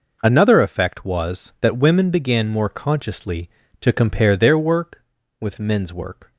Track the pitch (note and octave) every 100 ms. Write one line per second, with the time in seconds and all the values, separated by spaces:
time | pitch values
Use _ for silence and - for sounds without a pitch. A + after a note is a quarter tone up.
0 | _ _ A2+ B2+ G#3 G3+ G#2 - F2+ -
1 | F#2+ F2 E2 F2+ - _ A2+ A#2+ D3 F3+
2 | F#3 E3+ B2+ A#2 A2 A2 G#2 - C#3+ D3+
3 | - - G2 E2+ E2+ _ _ _ B2+ -
4 | A2+ - G#2+ G2 A2+ D#3 D#3 E3+ E3 -
5 | _ _ _ _ G#2+ - G#2 G#2+ F2+ F2
6 | F2+ - -